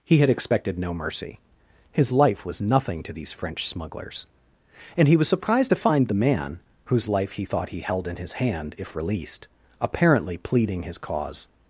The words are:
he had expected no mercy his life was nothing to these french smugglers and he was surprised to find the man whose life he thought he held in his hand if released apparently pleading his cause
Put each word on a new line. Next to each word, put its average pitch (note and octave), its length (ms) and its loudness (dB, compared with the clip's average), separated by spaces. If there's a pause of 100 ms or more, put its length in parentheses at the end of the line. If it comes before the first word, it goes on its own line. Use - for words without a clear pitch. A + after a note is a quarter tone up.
he E3 120 6
had C#3+ 120 6
expected G#2 500 0
no F2 140 -4
mercy - 460 -6 (520)
his C#3 200 2
life B2+ 340 2
was F2 140 -4
nothing G2+ 440 0
to E2 100 -12
these D#2+ 180 -6
french - 360 -6
smugglers - 580 -6 (720)
and D#3+ 100 6
he D#3 80 8
was D#3 140 4
surprised A#3 420 2
to F#3 60 6
find C#3+ 320 2
the G2+ 80 -2
man G2 460 0 (240)
whose A#2+ 240 0
life G2 240 0
he G#2 120 -6
thought F2+ 280 -4
he F2+ 100 -8
held F#2 260 -4
in F2 100 -8
his F2+ 180 -6
hand D#2 440 -2
if - 160 -10
released F2 540 -4 (320)
apparently G#2+ 580 2
pleading G#2 440 0
his E2 160 -8
cause D2+ 500 -6 (220)